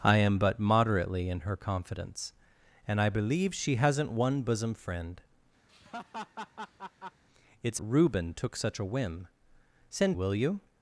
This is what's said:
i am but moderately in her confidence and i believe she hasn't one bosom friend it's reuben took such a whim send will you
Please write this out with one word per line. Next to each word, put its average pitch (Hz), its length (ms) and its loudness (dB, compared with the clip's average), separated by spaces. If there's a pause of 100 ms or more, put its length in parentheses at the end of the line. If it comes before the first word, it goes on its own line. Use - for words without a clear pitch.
i 104 140 8
am 101 220 6
but 98 200 2
moderately 101 680 2
in 90 120 -2
her 101 140 -6
confidence - 760 -8 (540)
and 104 120 0
i 104 100 4
believe 131 440 0
she - 220 -2
hasn't 143 360 2
one 127 300 0
bosom 113 320 0
friend 87 480 -8 (2500)
it's 117 180 -4
reuben 107 520 2
took - 240 -8
such - 220 -4
a 101 60 -4
whim 95 440 -6 (600)
send 196 280 0
will 95 240 0
you 151 260 0 (200)